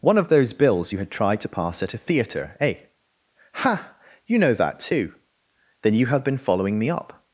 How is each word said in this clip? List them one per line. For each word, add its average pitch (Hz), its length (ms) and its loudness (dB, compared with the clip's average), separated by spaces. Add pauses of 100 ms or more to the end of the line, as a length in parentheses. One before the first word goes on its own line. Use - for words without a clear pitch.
"One 202 160 4
of 180 100 2
those 139 260 4
bills 101 400 2
you 98 60 -6
had 98 140 -8
tried 107 300 0
to - 60 -8
pass 85 360 -4
at - 100 -8
a 110 40 -10
theatre, 107 640 -4
eh?" 135 160 -2 (800)
"Ha! - 400 -2 (300)
You 233 120 0
know 151 160 4
that, 82 260 -2
too! 113 340 -4 (680)
Then 107 120 2
you 120 140 2
have 131 160 0
been 135 140 -2
following 98 420 -2
me 117 100 -2
up?" - 340 -8 (100)